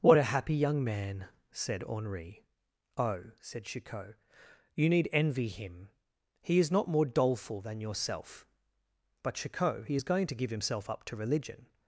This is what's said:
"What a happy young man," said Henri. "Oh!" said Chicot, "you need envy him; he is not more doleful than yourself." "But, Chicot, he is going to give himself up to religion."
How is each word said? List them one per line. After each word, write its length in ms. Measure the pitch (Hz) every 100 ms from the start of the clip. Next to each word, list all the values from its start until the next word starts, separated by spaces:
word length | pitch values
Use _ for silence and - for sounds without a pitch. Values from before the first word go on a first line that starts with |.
"What 160 | -
a 80 | 147
happy 320 | 123 131 -
young 260 | 151 143 147
man," 460 | 123 104 98 98 92 _ _
said 320 | - - 98
Henri. 640 | - 110 110 95 82 - _ _ _ _ _
"Oh!" 360 | - 120 92 107 -
said 240 | - 120
Chicot, 500 | - 123 - 107 95 - _ - - - _
"you 140 | - 156
need 200 | 175 165
envy 380 | 151 156 127 113
him; 400 | 90 98 87 98 _ _ _ _ _
he 160 | - 180
is 140 | 151
not 160 | 190 -
more 180 | 151
doleful 540 | 147 143 131 120 - 104
than 220 | 110 110
yourself." 680 | 107 101 - 85 - - _ _ _ _ _ _ _ _
"But, 120 | 127
Chicot, 520 | - - - 175 107
he 120 | 110
is 80 | 139
going 240 | 135 185 190
to 80 |
give 160 | 117 123
himself 400 | 110 - 110 -
up 140 | 110 -
to 100 | 110
religion." 520 | 110 151 - - - _